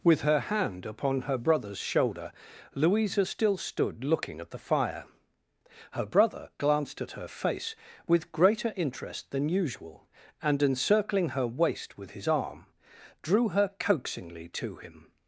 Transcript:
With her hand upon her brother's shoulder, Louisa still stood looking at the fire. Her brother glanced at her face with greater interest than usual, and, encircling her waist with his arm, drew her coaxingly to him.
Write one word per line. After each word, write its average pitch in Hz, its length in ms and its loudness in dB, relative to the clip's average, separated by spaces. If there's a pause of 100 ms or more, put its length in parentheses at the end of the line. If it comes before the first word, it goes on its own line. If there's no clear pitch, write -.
With 165 180 6
her 151 180 2
hand 123 460 -2
upon 135 360 -2
her 135 160 -2
brother's 120 400 0
shoulder, 98 540 0 (420)
Louisa 196 520 2
still 208 340 0
stood 110 480 -4
looking 135 340 0
at 85 120 -12
the - 80 -10
fire. 101 480 -2 (880)
Her 110 120 -2
brother 175 520 2
glanced 147 440 0
at - 120 -6
her 95 140 -10
face - 480 -4 (320)
with 170 240 2
greater 208 460 4
interest 131 540 -4
than 143 180 0
usual, 151 580 -4 (340)
and, 147 220 2
encircling 190 680 2
her 123 160 -2
waist 135 520 -2
with 98 120 -10
his 101 180 -4
arm, 87 380 -2 (560)
drew 214 260 2
her 185 300 0
coaxingly 87 680 -2
to 104 280 -6
him. 80 340 -18 (160)